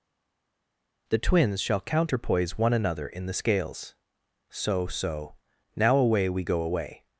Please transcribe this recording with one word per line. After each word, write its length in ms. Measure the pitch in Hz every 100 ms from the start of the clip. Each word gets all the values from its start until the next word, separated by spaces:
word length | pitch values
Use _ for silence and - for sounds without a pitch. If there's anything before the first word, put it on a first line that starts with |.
| _ _ _ _ _ _ _ _ _ _ _
The 100 | 110
Twins 420 | - 180 117 98
shall 180 | - 101
counterpoise 800 | - 156 165 123 - 90 87 -
one 160 | 113
another 340 | 117 101 82 73
in 200 | 92 92
the 80 |
Scales. 600 | 92 - 101 80 69 - _ _ _ _ _ _
So, 380 | - - 92 90
so. 460 | - 90 76 76 - _ _ _ -
Now 220 | 113 139
away 300 | 123 107 95
we 140 | 92
go, 200 | 90 85
away.' 440 | 82 87 73 - _